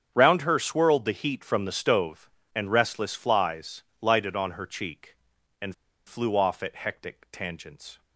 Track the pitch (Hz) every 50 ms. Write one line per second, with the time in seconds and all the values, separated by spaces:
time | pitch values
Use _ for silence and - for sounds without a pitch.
0 | _ _ _ 120 127 151 180 180 147 165 160 131 - - - 156 165 165 151 135
1 | 107 113 101 - - 147 135 - - - 120 104 98 95 - - - 139 120 101
2 | 87 80 80 - - _ _ _ _ _ _ 110 104 95 107 117 117 - - -
3 | 107 95 - - - 123 110 101 92 85 80 80 80 - - - _ _ _ _
4 | - 110 113 110 98 98 90 101 95 92 85 92 95 - - - 104 85 73 _
5 | - - _ _ _ _ _ _ _ _ _ _ 101 98 90 _ _ _ _ _
6 | _ - - 117 120 113 101 101 98 92 85 - 98 87 _ - - 107 - _
7 | - 92 - _ - _ - - 98 87 85 80 - 78 73 - - - - _
8 | _ _ _